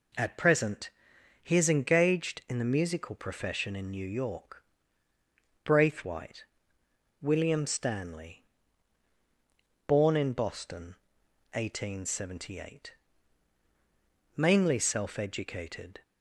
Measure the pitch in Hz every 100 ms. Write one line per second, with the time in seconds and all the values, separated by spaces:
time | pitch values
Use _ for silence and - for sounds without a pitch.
0 | _ - 110 - 170 151 110 101 - _
1 | _ _ _ _ - 175 160 151 127 165
2 | 175 180 - - - 123 120 139 170 170
3 | - 104 101 - 98 - - 98 95 98
4 | 95 110 127 85 _ - _ _ _ _
5 | _ _ _ _ _ _ - 151 156 -
6 | 92 82 - - - _ _ _ _ _
7 | _ _ 143 156 165 156 143 - 127 104
8 | 87 80 82 - _ _ _ _ _ _
9 | _ _ _ _ _ _ _ _ - 143
10 | 156 156 139 120 107 - - 87 85 92
11 | _ _ _ _ _ 117 110 - 104 95
12 | 95 - 92 90 - 90 82 - - _
13 | _ _ _ _ _ _ _ _ _ _
14 | _ _ _ - 160 196 180 120 - 110
15 | 101 - 101 - 95 95 85 - 90 95
16 | _ _